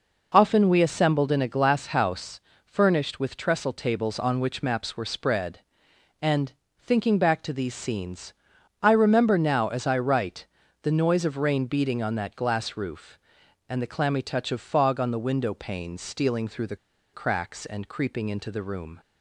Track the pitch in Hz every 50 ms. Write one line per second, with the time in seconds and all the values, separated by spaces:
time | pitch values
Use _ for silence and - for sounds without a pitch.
0 | _ _ _ _ _ _ - 196 214 - - 214 208 190 180 175 170 156 - -
1 | 185 160 160 147 143 135 147 139 131 117 - 135 135 135 143 143 - - - 135
2 | 110 92 92 - - - - - _ _ _ _ _ _ _ - 202 190 175 151
3 | 139 - - - 139 127 - - - - 165 - - 139 - - - 127 117 101
4 | 110 110 104 - 107 127 123 127 127 131 - - - 131 117 110 - - - -
5 | 113 - - - - 139 117 101 90 87 87 - _ _ _ _ _ _ _ _
6 | _ _ _ _ 156 156 151 147 139 135 _ _ _ _ _ _ _ - 247 233
7 | - 233 214 185 180 165 160 - - - 135 131 131 123 - - - - 113 101
8 | 92 90 90 - - - _ _ _ _ _ _ _ _ _ _ - 208 226 220
9 | 220 214 214 226 240 214 202 175 156 151 139 123 110 104 113 127 - 139 131 127
10 | 123 135 139 123 104 87 _ - - _ _ _ _ _ _ _ - 151 156 156
11 | 165 170 175 180 165 160 135 139 147 147 143 135 131 120 147 143 143 135 120 120
12 | 113 107 113 110 101 98 _ - 123 120 113 113 110 - - 113 101 87 76 -
13 | - - - _ _ _ _ _ _ _ _ _ _ _ 127 127 120 - - -
14 | 151 143 143 135 - - - 127 - - 135 117 - - - 151 139 135 131 131
15 | 127 123 117 117 110 131 131 135 120 110 98 _ - - 101 90 85 87 87 90
16 | - - - - 143 131 120 117 113 110 - - 113 101 104 - _ _ _ _
17 | _ _ _ - - 131 104 90 87 - - - - - 107 104 98 _ - -
18 | 143 123 - 123 110 107 104 104 - 113 101 107 95 98 98 92 82 80 82 85
19 | _ _ _ _